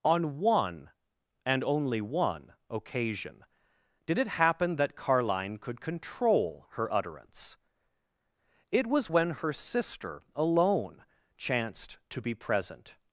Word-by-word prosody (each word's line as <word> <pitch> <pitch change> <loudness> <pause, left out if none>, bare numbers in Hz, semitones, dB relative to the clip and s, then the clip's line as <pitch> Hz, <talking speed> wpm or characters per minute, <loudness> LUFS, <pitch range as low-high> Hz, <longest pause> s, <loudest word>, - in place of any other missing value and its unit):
On 160 -2 +3
one, 130 - +2 0.5
and 130 0 +3
only 140 -6 +1
one, 105 - -2 0.2
occasion 110 -2 -4 0.6
did 165 - 0
it 265 - +3
happen 165 +1 +3
that 145 -1 +1
Car'line 105 -6 +1
could 120 +3 -8
control 170 +8 0
her - - -3
utterance; - - -5 1.1
it 255 - +3
was 275 - +1
when 170 +1 +4
her 155 0 -3
sister 240 +10 -4
alone 170 +5 +3 0.3
chanced 115 -5 -3
to - - -7
be 120 +1 -2
present. 110 - -3
150 Hz, 115 wpm, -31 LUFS, 115-170 Hz, 1.1 s, when